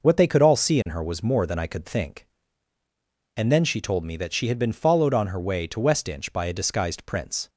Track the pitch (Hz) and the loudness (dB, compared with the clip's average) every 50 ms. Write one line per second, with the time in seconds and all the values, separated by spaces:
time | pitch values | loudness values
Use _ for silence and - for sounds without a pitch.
0 | - 151 165 - 180 - - 143 143 156 147 - - - 160 135 - 85 80 85 | 4 4 6 6 4 4 6 6 6 6 6 4 2 2 2 2 0 -2 -4 -4
1 | 80 82 85 80 95 117 131 117 90 78 87 82 82 80 - 90 82 - - 113 | -4 -4 -4 -2 0 0 2 2 0 0 -2 -4 -4 -6 -6 -10 -10 -4 -4 -4
2 | 85 69 - - _ _ _ _ _ _ _ _ _ _ _ _ _ _ _ _ | -4 -4 -8 -18 _ _ _ _ _ _ _ _ _ _ _ _ _ _ _ _
3 | _ _ _ _ _ _ _ - 110 117 143 160 170 - - 110 - - 98 90 | _ _ _ _ _ _ _ -2 2 2 4 4 2 0 -2 -4 -4 -2 -2 -2
4 | 82 80 82 80 90 82 - - - 113 123 117 120 113 107 - - 156 170 165 | -2 -4 -6 -6 -6 -6 -4 -4 -2 -2 0 0 -2 -2 -2 0 2 2 4 4
5 | 156 143 131 113 104 92 95 92 87 98 95 90 85 82 - 110 117 147 151 - | 4 2 2 0 0 -2 -4 -4 -4 -2 -2 -2 -4 -4 -4 0 0 0 0 0
6 | - 98 78 69 - - _ 90 87 87 87 95 92 - - 110 92 85 85 - | -4 -8 -8 -8 -10 -8 _ -4 -4 -4 -4 -4 -6 -4 -2 -2 -2 -2 -4 -8
7 | _ - - 90 - - - - - _ _ | _ -8 -8 -8 -8 -6 -10 -10 -10 _ _